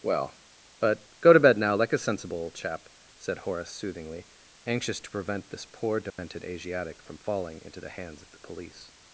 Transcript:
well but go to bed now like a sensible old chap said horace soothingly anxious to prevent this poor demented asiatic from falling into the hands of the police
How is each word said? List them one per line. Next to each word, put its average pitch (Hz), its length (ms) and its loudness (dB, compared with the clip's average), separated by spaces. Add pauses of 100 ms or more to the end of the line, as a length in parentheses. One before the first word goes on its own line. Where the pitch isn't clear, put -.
well 78 320 0 (460)
but 107 280 0 (140)
go 170 100 12
to 165 80 12
bed 135 180 8
now 104 180 2
like 110 180 2
a 113 40 0
sensible 92 420 -4
old 82 160 -8
chap - 340 -8 (300)
said 90 200 -6
horace 87 300 -6
soothingly 85 560 -10 (400)
anxious 120 340 -2
to - 120 -14
prevent 101 400 -6
this - 160 -12
poor 110 320 -2
demented 90 440 -10
asiatic 87 600 -8
from 80 160 -16
falling 87 480 -6
into - 160 -14
the - 80 -12
hands 82 320 -14
of - 100 -20
the - 60 -20
police - 540 -16 (220)